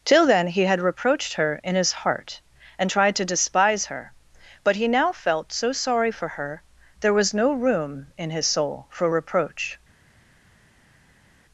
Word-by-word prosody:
Till 315 +4 +7
then 180 - +4
he 190 +2 +1
had 190 -1 +2
reproached 245 - 0
her 155 -2 -1
in 185 +1 -3
his 185 -2 +3
heart - - -4 0.4
and 185 0 0
tried 200 +1 +3
to 195 - 0
despise 190 +3 +3
her, - - -12 0.5
but 200 0 +3
he 230 +3 -1
now 265 +9 +3
felt 165 - -3
so 235 +2 -1
sorry 235 -4 0
for 175 -6 -7
her 150 +1 -9 0.4
there 210 -1 +3
was 210 0 +3
no 225 +7 +2
room 155 - -2
in 165 -3 -8
his 155 -2 -2
soul 150 -3 -1
for 175 -2 -1
reproach. 165 -1 -2
190 Hz, 160 wpm, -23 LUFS, 165-230 Hz, 0.5 s, Till